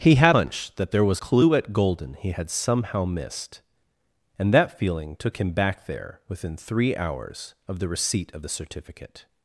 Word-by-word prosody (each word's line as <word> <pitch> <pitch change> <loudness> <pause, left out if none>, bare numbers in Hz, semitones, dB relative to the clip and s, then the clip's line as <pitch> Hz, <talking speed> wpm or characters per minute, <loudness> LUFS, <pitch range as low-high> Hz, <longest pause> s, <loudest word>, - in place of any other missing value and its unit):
He 160 -2 +9
had 165 +5 +8
hunch 115 - -1
that - - -4
there 105 0 +4
was 95 -2 0
clue 150 +4 +5
at 105 - -1
Golden 95 - -1
he 95 +2 -6
had 85 -2 -7
somehow 105 -1 0
missed, 90 -2 -7 0.8
and 100 +1 +1
that - - +5
feeling 80 -6 -4
took 115 +3 -5
him 95 -4 -1
back 95 +1 -1
there - - -10
within 80 -4 -9
three 120 +3 0
hours 90 -2 -8
of 95 -2 -8
the 95 - -3
receipt 85 +2 -1
of 75 0 -13
the 75 - -12
certificate. - - -10
95 Hz, 185 wpm, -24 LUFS, 85-115 Hz, 0.8 s, He